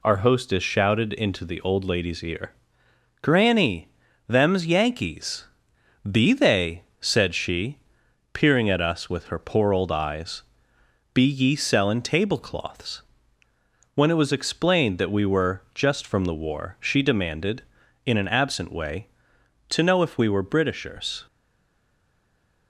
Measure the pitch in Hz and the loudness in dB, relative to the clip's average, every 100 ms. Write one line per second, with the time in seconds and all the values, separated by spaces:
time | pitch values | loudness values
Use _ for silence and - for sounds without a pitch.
0 | 110 98 117 127 - 92 - - 101 107 | 2 2 4 2 0 -2 0 0 2 0
1 | 110 - 104 92 85 85 92 98 95 87 | -2 -2 -4 -4 -8 -6 0 0 0 -2
2 | 85 82 85 80 - _ _ _ _ _ | -4 -6 -8 -8 -10 _ _ _ _ _
3 | _ _ - 170 233 226 143 85 - _ | _ _ 2 4 4 4 2 -2 -10 _
4 | _ _ - 123 151 190 165 170 240 240 | _ _ 0 4 4 2 2 2 2 0
5 | 90 - - - - _ _ _ _ _ | -6 -6 -10 -10 -14 _ _ _ _ _
6 | 104 110 135 262 220 101 85 87 _ _ | -2 2 4 4 4 4 0 -6 _ _
7 | - 120 95 - - 87 110 143 _ _ | -2 2 2 0 -2 -2 -4 -8 _ _
8 | _ _ _ - 151 131 107 92 85 85 | _ _ _ 0 4 4 2 2 0 -4
9 | - 87 - 82 - 110 101 95 90 78 | -6 -8 -6 -10 -2 0 2 2 0 -2
10 | 76 76 92 - _ _ _ _ _ _ | -2 -6 -10 -12 _ _ _ _ _ _
11 | _ - 131 135 131 147 - 113 101 117 | _ 0 2 2 0 0 0 2 2 0
12 | - 160 208 147 - - - - - - | -2 -2 0 -4 -6 -10 -10 -14 -14 -16
13 | _ _ _ _ _ _ _ _ _ - | _ _ _ _ _ _ _ _ _ 0
14 | 147 165 143 135 - - 170 180 120 90 | 2 4 2 0 -4 -2 0 2 0 0
15 | 92 104 101 95 92 95 _ - 139 143 | -2 0 2 2 0 -2 _ -2 0 0
16 | - 101 90 80 78 76 82 - - 139 | -4 -2 0 -2 -6 -6 -10 -8 -2 0
17 | 139 110 87 78 98 113 - _ _ _ | 0 0 -2 -4 -6 -6 -12 _ _ _
18 | - 110 95 120 139 - 87 82 76 82 | -2 0 0 0 0 -4 -6 -6 -6 -8
19 | - _ _ _ _ _ _ - 170 185 | -12 _ _ _ _ _ _ 0 2 2
20 | 165 - 113 98 95 151 143 - - - | 0 0 2 2 0 0 -2 -4 -12 -10
21 | - - - _ _ _ _ _ _ _ | -10 -10 -14 _ _ _ _ _ _ _
22 | _ _ _ _ _ _ | _ _ _ _ _ _